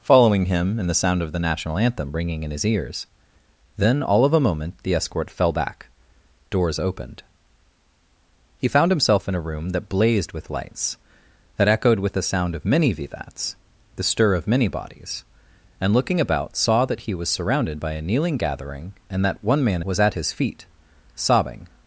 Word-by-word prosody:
following 115 Hz, -8 st, +7 dB
him 95 Hz, +4 st, 0 dB
and 90 Hz, -4 st, -2 dB
the 85 Hz, -, 0 dB
sound 90 Hz, 0 st, +3 dB
of 80 Hz, -2 st, -5 dB
the 85 Hz, -, -4 dB
National 80 Hz, -1 st, -2 dB
Anthem 110 Hz, -, 0 dB
ringing 80 Hz, 0 st, -4 dB
in 75 Hz, -, -6 dB
his 75 Hz, +6 st, -3 dB
ears; 105 Hz, -6 st, -2 dB, 0.7 s
then, 120 Hz, +8 st, +3 dB
all 120 Hz, 0 st, +4 dB
of 145 Hz, -, +2 dB
a 160 Hz, -, +7 dB
moment, 85 Hz, -, -1 dB
the -, -, 0 dB
escort -, -, -2 dB
fell -, -, +1 dB
back, -, -, -5 dB, 0.6 s
doors 90 Hz, -4 st, 0 dB
opened, 95 Hz, 0 st, -5 dB, 1.4 s
he -, -, 0 dB
found 145 Hz, +8 st, +4 dB
himself 125 Hz, -, +4 dB
in 100 Hz, -, -2 dB
a 90 Hz, -, -2 dB
room 80 Hz, +1 st, -6 dB
that 90 Hz, +3 st, -4 dB
blazed 105 Hz, -2 st, +2 dB
with -, -, -10 dB
lights, -, -, -4 dB, 0.6 s
that 100 Hz, -, +4 dB
echoed 110 Hz, +1 st, +4 dB
with 100 Hz, 0 st, -2 dB
the 95 Hz, -, -1 dB
sound 90 Hz, -1 st, -1 dB
of 85 Hz, -, -8 dB
many 145 Hz, -6 st, +3 dB
vivats, 70 Hz, -5 st, -7 dB, 0.4 s
the -, -, -6 dB
stir 105 Hz, -4 st, +4 dB
of 85 Hz, -, -4 dB
many 120 Hz, +1 st, +3 dB
bodies, -, -, -8 dB, 0.6 s
and 100 Hz, +3 st, +2 dB
looking 160 Hz, +7 st, +2 dB
about -, -, -1 dB
saw 115 Hz, +2 st, +4 dB
that -, -, -4 dB
he 105 Hz, -, -4 dB
was 85 Hz, -1 st, -5 dB
surrounded 75 Hz, -1 st, 0 dB
by 80 Hz, 0 st, -4 dB
a 80 Hz, 0 st, -7 dB
kneeling 140 Hz, -, 0 dB
gathering 70 Hz, -, -6 dB, 0.2 s
and 95 Hz, 0 st, -1 dB
that 100 Hz, -, -2 dB
one 135 Hz, +7 st, +2 dB
man 95 Hz, -8 st, +1 dB
was 95 Hz, +3 st, -3 dB
at 105 Hz, -2 st, +4 dB
his -, -, -2 dB
feet, -, -, -4 dB, 0.5 s
sobbing. -, -, +1 dB
95 Hz, 185 wpm, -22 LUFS, 85-115 Hz, 1.4 s, following